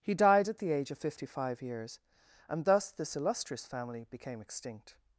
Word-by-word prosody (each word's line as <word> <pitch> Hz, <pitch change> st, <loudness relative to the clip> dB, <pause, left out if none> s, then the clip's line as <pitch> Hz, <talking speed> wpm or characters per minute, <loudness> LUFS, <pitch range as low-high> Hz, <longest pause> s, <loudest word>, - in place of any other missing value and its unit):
He 205 Hz, -, -1 dB
died 200 Hz, 0 st, +8 dB
at 220 Hz, -, -4 dB
the 185 Hz, -6 st, -2 dB
age 140 Hz, -3 st, 0 dB
of 145 Hz, -, -8 dB
fifty 150 Hz, -1 st, -5 dB
five 130 Hz, -2 st, -5 dB
years, 120 Hz, -3 st, -8 dB, 0.5 s
and 155 Hz, +1 st, -3 dB
thus 195 Hz, 0 st, +5 dB
this 160 Hz, -6 st, -6 dB
illustrious 145 Hz, -, -2 dB
family 120 Hz, -2 st, -8 dB
became 125 Hz, -1 st, -10 dB
extinct. 110 Hz, +1 st, -11 dB
140 Hz, 185 wpm, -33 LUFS, 120-195 Hz, 0.5 s, died